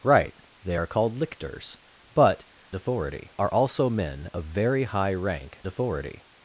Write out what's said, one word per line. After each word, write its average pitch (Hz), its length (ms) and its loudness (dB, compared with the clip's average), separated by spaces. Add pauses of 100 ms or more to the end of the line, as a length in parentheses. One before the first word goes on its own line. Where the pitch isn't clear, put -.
"Right, 123 300 6 (300)
they 87 140 -2
are 85 100 0
called 113 320 0
lictors. - 580 -8 (380)
But 117 320 6 (280)
authority 92 640 -4
are 98 160 0
also 127 360 2
men 82 460 -2
of 87 100 -4
very 110 400 0
high 98 300 0
rank 90 500 -4
authority. 92 580 -4 (220)